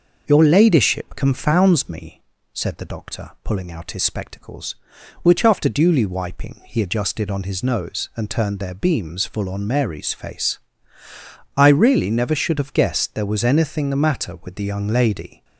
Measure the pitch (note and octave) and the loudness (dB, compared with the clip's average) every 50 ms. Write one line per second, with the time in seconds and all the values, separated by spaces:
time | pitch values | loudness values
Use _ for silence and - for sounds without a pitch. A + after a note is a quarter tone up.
0 | _ _ _ _ _ - C#3+ D3+ D#3+ D3 D#3 G3 A3+ A3 F3 C#3+ - - - - | _ _ _ _ _ 4 6 6 6 6 8 8 8 8 6 4 4 2 -2 -4
1 | - _ - - - C#3 C3 - - D3+ D#3 F3+ F#3+ F#3+ F3 - - - E2 E2 | -8 _ -4 0 0 0 0 2 0 2 4 4 6 4 4 2 0 -4 -8 -10
2 | E2 D#2 - _ _ _ _ _ _ _ _ - - G#2 F2 - F2+ E2+ F2+ E2 | -10 -14 -16 _ _ _ _ _ _ _ _ -6 -6 -6 -4 -6 -10 -10 -10 -10
3 | - - - - E2 D#2+ - _ _ - G#2+ F#2+ F2+ F2 E2+ E2 E2 - - F#2 | -10 -12 -14 -14 -14 -16 -18 _ _ -2 -2 -2 -4 -8 -10 -10 -10 -10 -8 -6
4 | - - - - - - - - - - E2 C#2+ - - - _ _ _ _ - | -6 -4 -4 -6 -10 -10 -16 -18 -16 -16 -14 -12 -12 -12 -14 _ _ _ _ -20
5 | - - - - - E3+ F3 - - A3+ G3+ - - C#3 G#2 C#3 D#3+ F3+ E3+ C#3 | -20 -20 -20 0 2 2 4 6 4 2 2 4 0 -2 2 2 2 4 4 2
6 | G#2+ F#2 F2+ F#2 F2+ F2 - - - - - - - - - A2+ G2+ F2+ - A2 | 2 0 -2 -4 -4 -6 -4 -6 -6 -8 -8 -16 -20 -6 -4 -4 -2 -2 -2 -2
7 | G2+ - - - G#2+ F#2+ G2 G2 F2 F#2+ F#2+ F2+ A#2+ C3 B2+ G2+ E2+ - - - | -2 -4 -4 -4 -4 -4 -4 -4 -4 -6 -6 -4 -2 -2 -2 -2 -4 -6 -8 -10
8 | - - _ A2+ A2 G#2 - - G#2+ G2+ G2+ F#2+ G2 F#2 F2+ F#2 - F#3 E3+ A#2 | -10 -8 _ -6 -6 -2 -2 -2 -2 -2 -2 -4 -6 -8 -6 -4 -2 0 0 -2
9 | F2 D#2 E2+ F#2 - - - A2 G2+ F#2 F#2 G2 G2+ G#2 B2+ D3 C3+ F#2+ D#2+ C#2+ | -4 -6 -6 -8 -8 -6 -4 -4 -4 -4 -4 -4 -4 -2 0 0 0 -2 -4 -6
10 | - - - - - F2 F2 - - - - - _ _ _ _ _ _ _ - | -8 -8 -8 -8 -10 -12 -8 -6 -6 -6 -6 -8 _ _ _ _ _ _ _ -20
11 | - - - - - - - - - _ _ - C#3 D3 C#3+ D3 G#3 C4 C#4 E3 | -20 -20 -20 -20 -20 -20 -20 -20 -20 _ _ 4 6 6 6 6 4 4 4 2
12 | F#2 G2 A2 A#2 B2 C3 D#3 - - - D#3+ C#3+ C3+ - _ - B2+ F2+ - - | 0 0 0 -2 0 0 -2 -4 -2 -2 -2 -2 -4 -2 _ 0 0 2 0 -4
13 | - - _ A2 G#2 G2+ G#2+ G#2 A2 A#2+ C3+ D#3 D#3+ - - D#3 C#3+ C#3 C#3 C#3 | -6 -6 _ -6 -2 -2 -2 0 2 2 2 2 2 0 -2 -4 -4 -2 0 0
14 | D3+ D#3 C3+ - - - F2+ F2+ - F2+ F2 - G2+ G2+ G2+ G2+ G2+ G#2 A2+ B2 | 0 0 0 -2 -6 -10 -10 -10 -12 -12 -8 -6 -4 -4 -4 -4 -2 0 2 2
15 | B2 A2+ G2+ G2 E2 - - _ _ _ _ | 2 2 0 -2 -8 -14 -16 _ _ _ _